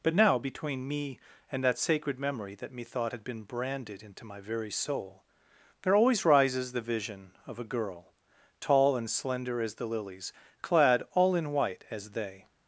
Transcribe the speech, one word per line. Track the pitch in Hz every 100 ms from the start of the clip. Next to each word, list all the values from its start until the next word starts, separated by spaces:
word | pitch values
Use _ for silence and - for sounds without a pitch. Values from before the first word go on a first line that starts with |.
But | 165
now, | 165 214 127
between | 131 - 151 131 135
me | 147 143 131 - - _
and | 131
that | 131 120
sacred | - 156 147 127
memory | 139 135 98
that | 101 120
methought | 123 120 123 117
had | 117
been | 117 117
branded | 104 120 131 139 107 98
into | 107 101
my | 110 101
very | 98 113 107
soul, | - - 135 95 95 _ _ _ _ _ _
there | 185
always | 202 240 226
rises | 170 143 135 127 127
the | 123
vision | 113 113 107 98 95 _ -
of | 113
a |
girl, | 110 120 104 87 - _ _ _ _ _
tall | - 139 139 127
and | 113
slender | - 131 127 123 120
as | 113
the | - 117
lilies, | 113 98 92 - - - _
clad | - 170 139 123 -
all | 180 185
in | 175 151
white | 143 113 90 -
as | 110 104
they. | 113 101 95 _ _